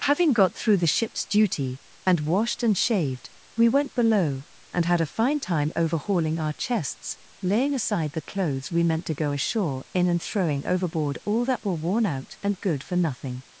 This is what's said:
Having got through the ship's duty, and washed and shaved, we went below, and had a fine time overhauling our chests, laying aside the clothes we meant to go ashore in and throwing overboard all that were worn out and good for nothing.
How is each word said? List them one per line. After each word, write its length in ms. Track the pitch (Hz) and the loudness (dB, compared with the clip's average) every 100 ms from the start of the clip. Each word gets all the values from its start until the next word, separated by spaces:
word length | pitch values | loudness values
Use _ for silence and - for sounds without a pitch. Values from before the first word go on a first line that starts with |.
Having 280 | - 285 339 | 0 2 2
got 220 | 226 185 | 4 4
through 220 | - - 196 | 2 2 2
the 100 | 170 | 2
ship's 400 | - 220 - - | 0 -4 -6 0
duty, 520 | 208 214 - 131 131 - - - | 2 2 0 -4 -6 -12 -4 0
and 140 | 175 | 2
washed 420 | 151 185 226 - | 2 0 0 -2
and 120 | 233 | 0
shaved, 540 | 196 - 214 143 127 - - - | 0 0 0 0 -4 -10 -20 -10
we 140 | - 233 | 2 2
went 240 | 269 285 | 2 0
below, 520 | - 226 214 156 135 - - - | 0 2 4 2 -2 -8 -20 -6
and 120 | 175 | -2
had 140 | 170 175 | 2 2
a 120 | 165 | 0
fine 280 | - 240 302 | 0 0 0
time 320 | - 160 147 | 0 0 0
overhauling 640 | - 165 156 - 185 160 160 | 0 0 -2 0 0 0 -2
our 140 | 156 | -4
chests, 680 | - - 160 151 - - - - - | -4 -2 -2 -2 -8 -12 -12 -16 -6
laying 320 | 180 208 277 | 0 2 0
aside 380 | 277 - 190 151 | -2 0 0 0
the 140 | 160 - | -4 -6
clothes 440 | - 175 135 - | -2 0 -2 -2
we 120 | 170 | 0
meant 220 | 170 160 | 2 0
to 80 | - | -2
go 180 | 151 151 | -2 -2
ashore 540 | 143 - 226 170 131 - | -2 -2 0 0 -2 -4
in 140 | 185 180 | 0 2
and 120 | 170 | 0
throwing 460 | - 214 175 139 | -2 -2 0 0
overboard 540 | - 180 170 160 147 143 | 0 0 0 0 -2 -2
all 220 | - 220 | -2 0
that 180 | 247 247 | 0 -2
were 120 | 202 | -2
worn 320 | 165 160 214 214 | -2 0 0 0
out 320 | 135 - - | -2 -8 -6
and 200 | 202 202 | -4 -2
good 220 | 196 143 | -2 -2
for 120 | - | -2
nothing. 480 | 180 175 127 135 123 - - | 0 0 -2 -6 -8 -12 -20